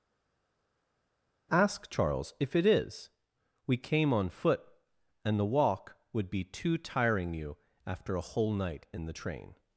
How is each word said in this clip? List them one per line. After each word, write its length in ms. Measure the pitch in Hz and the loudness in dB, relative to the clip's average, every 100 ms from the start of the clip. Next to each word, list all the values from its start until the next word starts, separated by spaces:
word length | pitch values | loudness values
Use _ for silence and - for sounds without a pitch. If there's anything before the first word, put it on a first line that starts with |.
| _ _ _ _ _ _ _ _ _ _ _ _ _ _ _ | _ _ _ _ _ _ _ _ _ _ _ _ _ _ _
"Ask 380 | 165 202 - - | 2 2 0 -6
Charles 440 | - 82 67 73 - | 0 2 0 -4 -4
if 160 | 139 170 | 0 2
it 100 | 190 | 4
is. 440 | 208 - - - _ _ _ _ _ - | 4 0 -12 -20 _ _ _ _ _ -2
We 120 | 123 | -2
came 360 | - 156 151 | 0 2 4
on 160 | 113 92 | 2 0
foot 320 | - 170 - - _ _ _ _ _ | 0 0 0 -4 _ _ _ _ _
and 140 | 110 107 | -2 0
the 80 | 104 | 2
walk 520 | 135 127 95 - - _ | 4 2 0 -6 -20 _
would 180 | 113 92 | -4 -2
be 140 | 98 | -4
too 340 | 87 - 170 165 | -6 -4 -2 -2
tiring 560 | - - 120 104 87 | -2 0 2 2 0
you 240 | 82 76 73 _ _ - | -4 -8 -10 _ _ -10
after 300 | 92 - 90 | -8 -4 -4
a 60 | |
whole 320 | - - 110 | -4 -2 0
night 320 | 101 90 71 - | 0 -2 -6 -12
in 140 | - 82 | -8 -8
the 80 | |
train." 440 | 80 92 67 50 - _ | -6 -8 -10 -12 -20 _